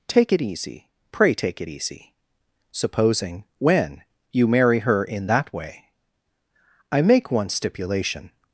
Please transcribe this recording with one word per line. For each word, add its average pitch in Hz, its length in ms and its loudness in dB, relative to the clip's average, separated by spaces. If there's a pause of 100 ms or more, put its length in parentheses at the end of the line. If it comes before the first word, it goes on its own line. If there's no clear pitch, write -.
"Take 240 260 2
it 175 100 0
easy; 85 480 -10 (220)
pray 180 220 2
take - 280 -4
it 82 80 -8
easy! - 460 -12 (580)
Supposing, 101 720 -2 (140)
when, 131 440 0 (280)
you 123 160 4
marry 120 320 4
her 104 240 0
in 98 240 -6
that 120 260 0
way, 78 320 -12 (1040)
I 139 100 2
make 240 300 4
one 104 180 0
stipulation. 95 800 -6 (220)